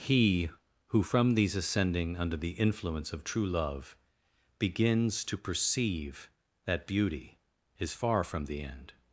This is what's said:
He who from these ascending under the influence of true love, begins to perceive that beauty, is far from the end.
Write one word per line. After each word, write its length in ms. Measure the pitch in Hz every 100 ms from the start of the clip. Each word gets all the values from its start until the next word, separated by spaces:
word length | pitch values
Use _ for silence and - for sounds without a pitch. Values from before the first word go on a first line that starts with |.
He 460 | - 135 110 90 85 - _ _ _
who 160 | 110
from 340 | 95 123 120
these 220 | 113 101 95
ascending 580 | 85 107 92 87 85
under 220 | 87 85 80
the 140 | 85
influence 600 | 85 110 101 90 80 76
of 140 | 80
true 200 | - 113
love, 520 | 98 87 76 69 67 - _ _ _ _ _ _
begins 680 | 101 82 113 113 117 -
to 120 | - 98
perceive 920 | - 87 - - 117 82 71 69 - _ _ _
that 220 | - 85 -
beauty, 500 | 98 101 73 60 _ _ _ _ _
is 160 | 85
far 300 | - 117 107
from 220 | 87 82
the 160 | 71 73
end. 320 | 71 67 69 _ _